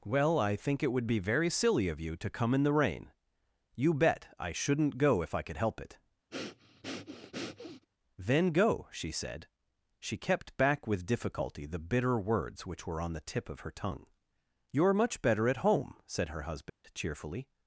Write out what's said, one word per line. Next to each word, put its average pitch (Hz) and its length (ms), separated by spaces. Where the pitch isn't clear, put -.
"Well, 143 360
I 104 160
think 139 260
it 143 100
would 123 140
be 110 140
very 120 300
silly 165 380
of 78 120
you 80 180
to - 120
come 120 260
in 139 80
the 147 100
rain. 131 380
You 151 180
bet, 147 460
I 87 120
shouldn't 143 460
go 127 240
if 82 140
I 80 80
could 78 140
help 110 220
it." - 200
"Then 143 340
go," 185 400
she - 200
said. 67 380
She - 180
kept - 400
back 139 280
with 98 200
difficulty 80 600
the 80 260
bitter 123 280
words 90 460
which 87 200
were 82 160
on 85 120
the 78 140
tip - 220
of 73 120
her 80 100
tongue. - 340
"You're 175 220
much 220 280
better 113 280
at 131 160
home," 190 400
said 85 240
her 78 140
husband, - 500
cheerfully. 82 560